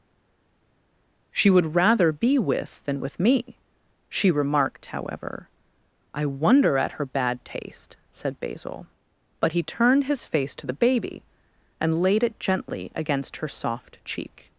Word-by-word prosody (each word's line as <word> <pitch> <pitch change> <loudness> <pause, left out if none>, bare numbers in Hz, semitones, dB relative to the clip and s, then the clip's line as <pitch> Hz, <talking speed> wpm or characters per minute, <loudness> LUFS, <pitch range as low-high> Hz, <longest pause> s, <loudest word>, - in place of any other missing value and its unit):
"She 200 - +6
would 175 -4 +4
rather 180 -2 +5
be 240 - +2
with 230 - -2
than 140 -1 -3
with 135 +1 -7
me," 240 +5 +2 0.5
she 195 - +3
remarked, 145 -3 +1
however. - - -8 0.7
"I 150 +1 -2
wonder 155 - +4
at 135 - -1
her 145 - -1
bad 125 -2 -1
taste!" - - -12
said - - -6
Basil. - - -8 0.5
But 160 - +1
he 170 - +2
turned 250 +9 +3
his 280 -2 -2
face 140 -3 -1
to - - -9
the 125 +3 -5
baby, 245 0 +1 0.6
and 160 +1 +1
laid 200 +4 +3
it 230 -2 0
gently 190 -1 -3
against 145 -4 -3
her 155 - -4
soft 120 -3 -6
cheek. - - -9
165 Hz, 145 wpm, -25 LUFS, 140-230 Hz, 0.7 s, She